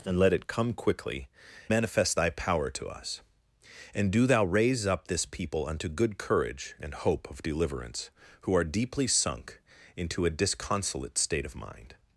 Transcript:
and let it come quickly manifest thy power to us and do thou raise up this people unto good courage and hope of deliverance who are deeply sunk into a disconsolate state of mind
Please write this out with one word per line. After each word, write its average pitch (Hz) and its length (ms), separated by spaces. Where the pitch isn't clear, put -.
and 92 120
let 92 160
it - 140
come 117 260
quickly - 540
manifest 110 480
thy 82 140
power 80 420
to - 160
us - 340
and 101 180
do 117 140
thou 123 180
raise 110 420
up 95 220
this 87 180
people 78 420
unto 78 200
good 101 300
courage 65 640
and 71 140
hope - 360
of 71 120
deliverance 73 680
who 92 140
are 87 80
deeply 117 440
sunk - 540
into 87 300
a 82 40
disconsolate 92 880
state 71 280
of 64 100
mind - 400